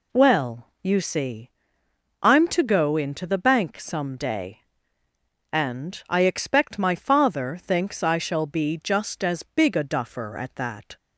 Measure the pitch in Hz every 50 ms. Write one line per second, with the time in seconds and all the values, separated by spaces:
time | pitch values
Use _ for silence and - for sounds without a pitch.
0 | _ _ _ 247 269 277 220 160 131 120 117 120 - _ _ _ - 185 202 196
1 | 165 - - 160 139 127 117 107 120 _ _ _ _ _ _ _ _ _ _ _
2 | _ _ _ _ - 208 254 302 330 330 - - 285 214 214 180 156 147 147 156
3 | 143 139 143 - 185 165 196 185 - 247 269 240 185 151 - - - - - 156
4 | 143 135 131 123 147 131 110 101 90 92 107 _ _ _ _ _ _ _ _ _
5 | _ _ _ _ _ _ _ _ _ _ - 156 147 131 120 127 139 175 - -
6 | - - - 180 180 185 - - - - - 277 302 - - - 196 185 180 -
7 | _ - 269 294 294 240 160 143 127 127 156 180 _ - 190 175 185 202 - -
8 | - 165 165 165 - - 180 160 160 147 - 165 151 147 160 160 - - 202 202
9 | 214 - - _ - 175 175 - - _ _ - 320 285 190 165 143 139 - 135
10 | 117 - - 127 113 107 104 - 127 131 _ - 127 120 110 101 - _ - _
11 | _ _ _